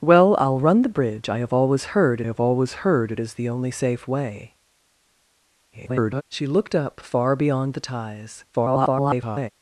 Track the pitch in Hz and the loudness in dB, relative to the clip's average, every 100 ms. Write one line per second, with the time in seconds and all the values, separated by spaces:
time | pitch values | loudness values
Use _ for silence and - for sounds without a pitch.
0 | 151 175 190 208 135 131 151 214 247 175 | 8 8 8 4 2 2 4 4 2 0
1 | 120 110 - 107 120 127 131 139 - 208 | -2 -4 -4 -4 0 2 2 0 0 2
2 | 151 120 113 113 120 123 127 - 196 147 | 2 0 -4 0 0 2 -2 -2 0 2
3 | 113 110 117 - 120 123 127 - 131 120 | 0 -4 -6 -6 -6 -4 -6 -2 -2 -2
4 | - 135 131 101 113 _ _ _ _ _ | -4 -4 -4 -10 -18 _ _ _ _ _
5 | _ _ _ _ _ _ _ 117 - 123 | _ _ _ _ _ _ _ -20 -6 -2
6 | 110 131 - - 143 170 214 180 139 - | 0 -2 -8 -8 -2 -2 0 -2 -4 -10
7 | - 127 127 139 147 135 135 135 - 123 | -4 -2 0 0 0 0 -2 -6 -8 -10
8 | 110 107 110 - - - 117 131 135 135 | -10 -12 -16 -20 -8 -2 0 2 2 0
9 | 139 127 117 107 120 _ | 0 -2 -4 -6 -8 _